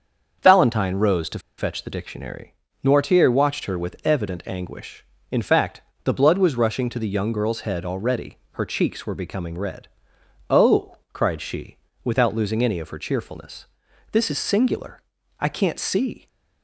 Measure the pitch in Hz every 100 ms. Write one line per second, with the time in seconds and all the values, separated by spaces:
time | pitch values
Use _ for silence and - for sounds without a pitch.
0 | _ _ _ _ 285 196 131 110 95 95
1 | 104 90 80 95 _ _ 90 - - 87
2 | - - 65 50 50 _ _ _ 135 143
3 | - 185 143 123 143 - - 90 90 -
4 | 156 147 101 92 - 95 90 - - -
5 | _ _ _ 123 - 160 95 - _ _
6 | - 107 143 185 180 123 113 - 123 117
7 | 110 98 107 107 107 117 110 90 90 95
8 | 113 120 71 - _ - 104 - 165 -
9 | - 90 90 98 85 85 98 - - _
10 | _ _ _ _ _ 139 233 - - -
11 | _ - 101 80 - 76 67 _ _ _
12 | 131 117 120 107 104 110 120 90 80 78
13 | - 131 - - - - - _ _ _
14 | _ - - - - 202 254 - - -
15 | _ _ _ _ - - 185 - - 240
16 | 254 - _ _ _ _